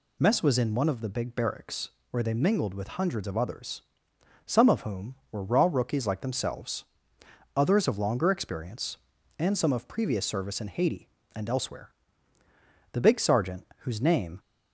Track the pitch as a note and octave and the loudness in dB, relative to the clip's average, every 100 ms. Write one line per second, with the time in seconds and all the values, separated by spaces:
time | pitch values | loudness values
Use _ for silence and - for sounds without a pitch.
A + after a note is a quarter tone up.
0 | _ _ D#3+ A#3 D#3 B2 A2+ A2 D3+ A#2+ | _ _ 2 4 2 2 2 2 0 0
1 | A2 A2 A#2+ A#2+ A2+ A2 - - - _ | -4 -4 -4 0 -2 -2 -12 -10 -10 _
2 | _ B2 A2+ A2+ D#3+ A3 G#2+ F#2+ F#2+ - | _ -2 0 2 2 2 -2 -4 -8 -2
3 | F#3 A#2+ G2 F#2+ A#2 - - - _ _ | -2 -2 -2 -2 -2 -4 -10 -14 _ _
4 | _ _ _ _ - - B3+ C3+ G#2+ F#2+ | _ _ _ _ 0 6 6 4 -2 -6
5 | G#2+ C3+ _ G#2+ F#2+ B2 F3 C#3+ A#2+ C#3+ | -8 -12 _ -8 2 4 4 2 0 -2
6 | A2 F#2+ C3 A#2+ G2+ - - - - _ | 0 -2 -4 -4 -4 -4 -10 -12 -12 _
7 | _ _ - - _ - C#3+ G3+ - G2+ | _ _ -20 -20 _ 0 4 4 2 0
8 | G#2 A#2+ E3+ F#3 - E2 E2+ G2 - - | -2 0 0 0 -4 -6 -8 -10 -10 -10
9 | _ _ _ - F3 G3+ D#3 B2 - - | _ _ _ -2 -2 2 2 0 -4 -4
10 | G#3 G#2+ - G2+ F#2+ - G#2 - F3+ G#2 | 0 0 -2 -4 -4 -6 -6 -2 -2 -2
11 | - _ _ - G#2+ C3 - - - _ | -12 _ _ -8 -2 -2 -4 -12 -18 _
12 | _ _ _ _ _ _ _ _ _ B2 | _ _ _ _ _ _ _ _ _ 4
13 | C3+ B3 - B2 F#2+ F#2 - _ - G#2+ | 4 4 4 4 2 -8 -14 _ -6 0
14 | C#3 D#3 E2+ F2+ _ _ _ | 2 2 0 -10 _ _ _